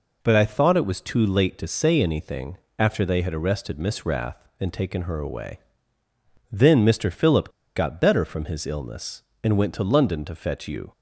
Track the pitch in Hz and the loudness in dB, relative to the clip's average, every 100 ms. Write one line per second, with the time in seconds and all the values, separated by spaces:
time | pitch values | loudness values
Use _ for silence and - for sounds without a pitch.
0 | _ _ - 110 104 - 151 180 98 90 | _ _ 2 4 4 2 2 4 0 -4
1 | - 120 107 95 92 - 82 - 156 165 | -4 0 2 2 0 -2 -10 -2 0 2
2 | 90 78 - 67 67 87 _ - 107 - | 0 -2 -6 -10 -8 -14 _ -2 -2 0
3 | 90 90 90 80 85 107 - 71 90 - | 0 0 -2 -2 -2 -2 -6 -6 -4 -4
4 | - 67 60 - _ _ 95 - 95 90 | -4 -4 -6 -12 _ _ -8 -4 -6 -4
5 | 87 78 71 60 50 - _ _ _ _ | -6 -6 -6 -8 -10 -14 _ _ _ _
6 | _ _ _ _ _ 98 139 143 107 110 | _ _ _ _ _ 4 6 8 6 2
7 | 95 - 160 123 - _ _ - 78 80 | -2 2 4 4 0 _ _ -4 -4 0
8 | 170 190 82 80 76 78 - 76 60 55 | 2 2 -2 -6 -6 -6 -6 -8 -8 -12
9 | - - _ _ 110 101 101 - 98 143 | -14 -16 _ _ 0 2 0 -2 0 2
10 | 120 78 76 80 85 73 - 65 50 _ | 2 -2 -6 -6 -6 -6 -8 -10 -10 _